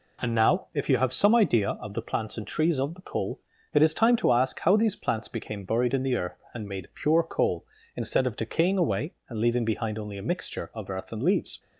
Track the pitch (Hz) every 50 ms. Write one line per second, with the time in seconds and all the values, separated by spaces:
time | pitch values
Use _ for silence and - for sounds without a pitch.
0 | _ _ _ - - 120 117 113 110 117 151 196 - _ _ 151 - - 135 101
1 | 127 123 - - - 208 220 240 214 147 - 110 101 107 139 - - 107 104 117
2 | - - - 120 110 107 - - 104 - - - 156 170 156 131 131 165 170 -
3 | _ - - 110 98 101 123 _ _ _ _ _ _ _ - 147 151 156 - -
4 | 220 240 247 226 - 147 120 120 131 - - - - 160 196 208 226 220 - _
5 | - - 117 110 - - - 113 - - 110 101 95 - 110 120 127 123 139 131
6 | 131 135 123 98 90 87 - _ - - - 120 107 98 98 95 90 - _ -
7 | - 151 156 165 160 - - - 127 104 90 85 _ _ _ _ _ _ _ -
8 | 113 - - 139 127 127 110 - 113 - - - 165 185 196 196 170 117 98 98
9 | 127 175 _ _ _ _ 120 107 113 120 117 123 117 107 107 - 113 110 104 110
10 | 107 104 101 98 95 127 180 - - - - - 85 - - 110 101 - 95 95
11 | - - 113 107 120 170 208 165 - - - - _ _ _